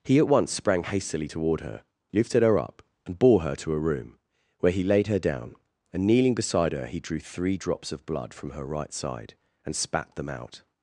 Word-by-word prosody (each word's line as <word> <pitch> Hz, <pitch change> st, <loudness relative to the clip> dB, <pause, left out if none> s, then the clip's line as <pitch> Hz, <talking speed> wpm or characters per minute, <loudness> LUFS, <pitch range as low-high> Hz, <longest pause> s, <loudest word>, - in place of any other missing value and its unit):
He 130 Hz, -, +5 dB
at 155 Hz, -, +6 dB
once -, -, +4 dB
sprang 85 Hz, -2 st, +1 dB
hastily 95 Hz, -7 st, -3 dB
toward 80 Hz, 0 st, -1 dB
her, -, -, -11 dB, 0.3 s
lifted 115 Hz, +3 st, +3 dB
her 110 Hz, -1 st, +6 dB
up, -, -, -7 dB, 0.2 s
and 90 Hz, -2 st, -10 dB
bore 125 Hz, -8 st, +8 dB
her 70 Hz, -3 st, -3 dB
to 80 Hz, -, -5 dB
a 75 Hz, -, 0 dB
room, 80 Hz, -1 st, -3 dB, 0.4 s
where 90 Hz, -, +4 dB
he 95 Hz, 0 st, -1 dB
laid 100 Hz, +2 st, +3 dB
her 100 Hz, -3 st, +2 dB
down, 65 Hz, -8 st, -4 dB, 0.4 s
and 95 Hz, +3 st, -1 dB
kneeling 125 Hz, +2 st, +6 dB
beside 85 Hz, -8 st, +1 dB
her 65 Hz, -4 st, -5 dB
he -, -, -8 dB
drew 80 Hz, -, -5 dB
three 90 Hz, +5 st, -3 dB
drops 80 Hz, -, -5 dB
of -, -, -10 dB
blood -, -, -6 dB
from -, -, -11 dB
her 70 Hz, -1 st, -10 dB
right 75 Hz, +1 st, -6 dB
side, 65 Hz, -, -7 dB, 0.3 s
and -, -, -7 dB
spat -, -, -2 dB
them 75 Hz, -1 st, -8 dB
out. 60 Hz, -3 st, -11 dB
85 Hz, 215 wpm, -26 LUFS, 75-100 Hz, 0.4 s, bore